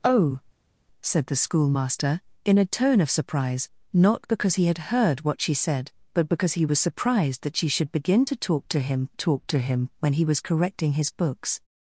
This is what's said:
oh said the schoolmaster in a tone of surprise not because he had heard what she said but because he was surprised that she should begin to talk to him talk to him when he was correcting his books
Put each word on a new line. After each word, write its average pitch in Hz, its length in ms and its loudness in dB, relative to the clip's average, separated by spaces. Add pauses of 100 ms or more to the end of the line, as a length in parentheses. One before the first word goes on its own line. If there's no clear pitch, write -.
oh 180 360 2 (640)
said - 260 -2
the 139 80 -2
schoolmaster 143 840 -2 (240)
in 202 120 4
a 196 80 4
tone 247 360 2
of 147 80 0
surprise 127 600 -4 (220)
not 190 360 4
because 208 280 -2
he 180 100 2
had 170 120 2
heard 165 440 0
what 151 200 -2
she 156 120 -2
said 139 380 -4 (220)
but 156 160 0
because 170 240 0
he 165 120 0
was 147 140 0
surprised 170 640 -2
that 147 140 -6
she 160 100 -2
should - 240 -2
begin 190 340 2
to 262 100 -4
talk 151 320 -2
to 151 120 -2
him 131 320 -2
talk - 340 -2
to 147 120 0
him 127 420 -2
when 147 140 0
he 160 100 2
was 151 160 0
correcting 160 540 -2
his 147 160 -2
books - 500 -4 (220)